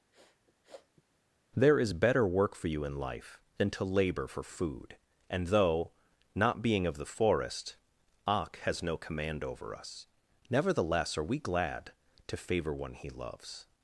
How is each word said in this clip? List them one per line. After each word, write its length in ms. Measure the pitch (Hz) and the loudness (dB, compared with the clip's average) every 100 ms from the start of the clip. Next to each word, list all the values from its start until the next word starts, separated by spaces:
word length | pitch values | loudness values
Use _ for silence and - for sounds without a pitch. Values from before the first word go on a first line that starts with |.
| _ _ - _ _ _ _ - _ _ _ _ _ _ _ 113 | _ _ -20 _ _ _ _ -20 _ _ _ _ _ _ _ 4
There 220 | 139 139 | 6 6
is 140 | 120 | 2
better 360 | 82 110 135 101 | 2 4 4 4
work 280 | 92 101 | 4 2
for 140 | - 87 | 0 -2
you 140 | 76 | -2
in 120 | 71 71 | -4 -4
life 420 | 67 60 - - _ - | -6 -8 -12 -20 _ -2
than 100 | 101 | -2
to 140 | - | 0
labor 420 | 98 95 95 76 67 | 0 2 2 0 -6
for 160 | - | -8
food, 540 | - - 85 64 - - _ _ _ | -10 -4 -4 -4 -14 -20 _ _ _
and 200 | 95 87 | -4 2
though, 420 | 104 92 80 82 _ _ _ _ | 4 4 2 -2 _ _ _ _
not 280 | 95 113 - | 0 0 2
being 240 | 117 104 87 | 2 2 2
of 100 | 73 | -2
the 100 | 69 | -10
Forest, 680 | - 110 80 62 - - - _ _ _ _ - | 2 4 4 0 -8 -12 -18 _ _ _ _ 0
Ak 340 | 104 82 - | 0 -2 -4
has 200 | - 87 | -4 -2
no 140 | 85 80 | -2 -4
command 460 | - 76 78 76 | -4 -4 -4 -4
over 320 | 65 - 55 | -6 -8 -10
us, 320 | 52 - - - _ _ _ _ | -12 -14 -16 -20 _ _ _ _
nevertheless 720 | 120 190 147 82 82 76 - | 0 2 0 2 2 0 -2
are 60 | |
we 160 | 78 143 | -2 -4
glad 500 | - 87 82 60 - _ _ _ - | 0 0 0 -4 -12 _ _ _ -10
to 80 | - | -10
favor 360 | - 90 78 | -2 -2 0
one 220 | 69 67 | -6 -8
he 160 | 62 73 | -10 -12
loves. 560 | 64 60 - - - - _ | -10 -12 -12 -16 -16 -18 _